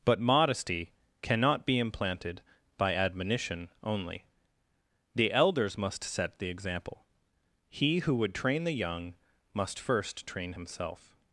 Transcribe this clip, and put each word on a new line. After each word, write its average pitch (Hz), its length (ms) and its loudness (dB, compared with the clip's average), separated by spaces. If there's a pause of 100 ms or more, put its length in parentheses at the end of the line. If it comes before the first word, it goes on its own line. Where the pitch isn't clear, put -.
But 117 140 6
modesty 123 720 2 (300)
cannot 123 440 2
be 131 140 2
implanted 95 640 -2 (360)
by 95 180 2
admonition 92 720 0 (140)
only 95 420 -4 (880)
the 113 200 4
elders 139 440 4
must 98 260 -2
set - 360 -4
the 92 100 -4
example. 90 560 -6 (640)
He 156 300 0
who 151 160 0
would 110 180 0
train 143 300 0
the 170 80 0
young 85 440 -4 (380)
must 98 260 -2
first - 460 -2
train 90 280 -6
himself. 87 680 -10 (160)